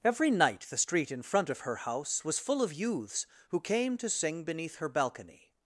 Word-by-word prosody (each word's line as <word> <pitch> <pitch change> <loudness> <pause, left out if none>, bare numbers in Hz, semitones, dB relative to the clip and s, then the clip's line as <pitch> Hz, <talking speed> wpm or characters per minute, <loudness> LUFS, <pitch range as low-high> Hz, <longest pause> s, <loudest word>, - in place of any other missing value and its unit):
Every 245 +7 +4
night 215 - +4
the - - -9
street 160 -5 +3
in 130 -2 -6
front 195 +8 +2
of 130 - -5
her 120 -3 -4
house 135 +7 -2
was 155 - +1
full 270 -1 +1
of 220 - 0
youths 160 - -2 0.2
who 175 - 0
came 240 +7 +1
to 235 -1 -4
sing 165 -3 0
beneath 165 0 -5
her 155 - -4
balcony. - - -3
170 Hz, 210 wpm, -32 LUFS, 150-230 Hz, 0.2 s, Every